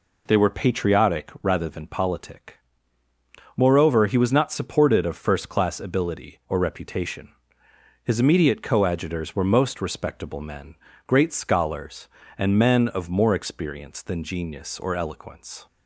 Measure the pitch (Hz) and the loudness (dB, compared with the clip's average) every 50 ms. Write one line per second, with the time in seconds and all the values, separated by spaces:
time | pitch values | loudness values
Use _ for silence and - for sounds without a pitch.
0 | _ _ _ _ _ - 107 104 101 101 - - - 127 120 - - 101 101 101 | _ _ _ _ _ 2 4 4 4 2 0 0 0 0 0 0 0 2 4 4
1 | 110 104 87 78 - - - - - 98 92 87 82 80 78 82 80 - - - | 4 2 0 -4 -6 -12 -20 -6 -2 -2 0 0 -2 -6 -8 -10 -14 -10 -4 -4
2 | 95 92 87 85 - - - - _ - - _ _ _ _ _ _ _ _ _ | -2 -2 -4 -6 -8 -16 -20 -20 _ -20 -20 _ _ _ _ _ _ _ _ _
3 | _ _ _ _ _ _ - - - - _ - 127 131 135 143 151 160 127 113 | _ _ _ _ _ _ -20 -20 -20 -12 _ 2 4 6 6 6 6 6 6 4
4 | 107 98 110 123 120 117 127 143 151 - - - 127 - - 151 151 139 117 95 | 2 4 4 2 2 4 2 0 0 0 -6 -8 -8 -2 2 4 4 6 4 2
5 | 85 85 80 - - - 98 87 - - - 101 92 87 - - - 90 87 95 | 2 -2 -6 -4 0 0 0 0 -2 -4 -2 -2 -2 -2 -4 -8 -12 -6 -4 -4
6 | 90 87 80 - - - - _ _ _ 98 92 90 80 - - 80 - - 92 | -2 -2 -6 -8 -12 -18 -20 _ _ _ -2 0 0 -2 -2 -8 -16 -8 -6 -6
7 | 90 - - - - - _ _ _ _ _ _ _ _ _ _ _ _ _ _ | -6 -6 -8 -14 -16 -20 _ _ _ _ _ _ _ _ _ _ _ _ _ _
8 | _ - 110 113 123 143 170 185 175 139 107 - - - 131 107 101 90 87 85 | _ -2 0 2 4 4 4 4 4 2 2 0 -2 -2 0 2 2 2 0 -2
9 | - 80 82 80 78 - - 101 92 95 107 123 139 123 - - 95 87 - - | -4 -6 -6 -6 -6 -4 -4 -2 0 2 4 2 2 0 -4 -6 -6 -8 -6 -6
10 | - 80 - _ 85 - - 73 73 78 73 71 71 73 73 _ _ - - _ | -8 -8 -8 _ -12 -10 -10 -10 -10 -10 -12 -14 -16 -18 -20 _ _ -20 -20 _
11 | _ - 123 135 156 165 - - - - 110 87 82 78 78 73 71 71 - - | _ 0 2 2 2 2 -4 -12 -2 0 0 0 0 -2 -4 -8 -10 -14 -16 -20
12 | - _ _ - - - - - 98 98 98 104 113 123 123 123 120 117 - 95 | -20 _ _ -20 -20 -20 -8 -4 -2 0 2 4 4 4 4 4 2 0 -2 -6
13 | 85 87 90 95 110 113 98 87 - - - - 80 73 71 71 73 67 _ - | -6 -2 0 2 2 2 2 0 -2 -8 -10 -8 -8 -8 -8 -10 -14 -16 _ -16
14 | - - 92 85 80 - 92 90 87 82 76 69 - - - - - 92 90 87 | -10 -8 -6 -6 -6 -6 -6 -6 -6 -6 -8 -12 -12 -14 -12 -8 -6 -4 -4 -4
15 | 85 78 78 _ - - - _ - - - - - _ _ _ _ | -4 -6 -8 _ -18 -20 -20 _ -20 -18 -18 -18 -20 _ _ _ _